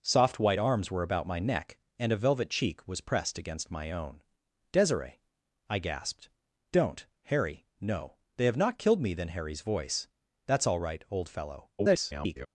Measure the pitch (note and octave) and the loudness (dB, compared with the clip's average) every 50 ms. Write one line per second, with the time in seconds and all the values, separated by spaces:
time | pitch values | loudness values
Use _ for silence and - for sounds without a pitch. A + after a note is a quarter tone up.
0 | _ - - C3 B2 B2+ - - G#2+ G#2 G2 F#2 G#2+ C3 C3 G#2+ F2+ - F#2 F2+ | _ 4 4 6 6 4 4 4 4 4 4 4 4 2 2 2 0 -2 -2 -2
1 | F2 E2 F#2+ F2 - F2+ F2+ F2 F#2 B2 B2 D#2 - - - _ _ _ _ - | 0 0 0 -2 0 -2 -2 -2 0 0 0 -2 -4 -8 -20 _ _ _ _ -4
2 | A#2+ A2+ A2+ G2 A2+ C3+ C#3+ B2+ A#2 - - - - F#2+ D2+ - _ - F#2 - | 0 0 0 2 2 2 2 2 0 -4 -2 0 0 0 -2 -4 _ -8 -8 -8
3 | - - - G#2 - - - - E2+ E2+ D#2+ D#2+ - - E2+ D#2 D2+ D#2 F2 F2 | -4 -2 -2 0 0 -2 -6 -6 -8 -8 -8 -8 -8 -8 -8 -8 -6 -6 -6 -6
4 | D#2+ C#2 B1+ D#2 _ _ _ _ _ _ _ _ _ _ - F3+ G#3 E3 B2+ D#2 | -6 -8 -12 -16 _ _ _ _ _ _ _ _ _ _ 4 4 4 4 2 -2
5 | C2+ B1+ - _ _ _ _ _ _ _ _ _ _ _ G#2+ G2+ E2+ E2+ D2+ C#2 | -2 -8 -14 _ _ _ _ _ _ _ _ _ _ _ -4 -4 -2 -4 -6 -4
6 | - - - _ - _ _ _ _ _ _ _ _ _ - F3 D#3 F2+ C2+ - | -6 -8 -10 _ -18 _ _ _ _ _ _ _ _ _ 2 2 2 2 -2 -10
7 | - _ _ _ _ - D3 D3 G#2+ D#2 D2+ - _ _ _ _ G2+ G#2 G#2 E2+ | -18 _ _ _ _ -2 0 0 0 -2 -4 -10 _ _ _ _ -4 -4 -2 -4
8 | D#2 C2+ - _ _ _ _ - B2 B2 A#2 C3+ F#3+ G#3 - - - G#3 A3+ F#3+ | -6 -10 -16 _ _ _ _ 0 2 2 2 2 0 0 0 0 2 2 4 4
9 | C3 G2 F2 E2 F2 E2 D#2+ F2 D#2+ D#2 D#2 D#2 - A2 G#2+ F2+ C#2+ C#2+ - - | 2 -2 -2 -2 -4 -6 -4 -6 -6 -6 -8 -6 -4 -2 -2 -2 -2 -4 -6 -6
10 | - _ _ _ _ _ _ _ _ - C3+ C#3 - A#2+ F2+ E2+ E2+ D#2+ D#2+ D#2 | -6 _ _ _ _ _ _ _ _ 0 0 2 2 0 0 0 -2 -4 -4 -6
11 | - _ G2+ F#2+ E2+ - - - D#2 D2 C#2+ - - _ _ - G3+ G#3 F#3 - | -8 _ -4 -4 -4 -4 -6 -8 -8 -8 -10 -14 -16 _ _ 0 4 4 4 4
12 | - - D2+ D2 - F#2 D#2 - - _ | 2 -6 -6 -2 -2 -4 -4 -4 -12 _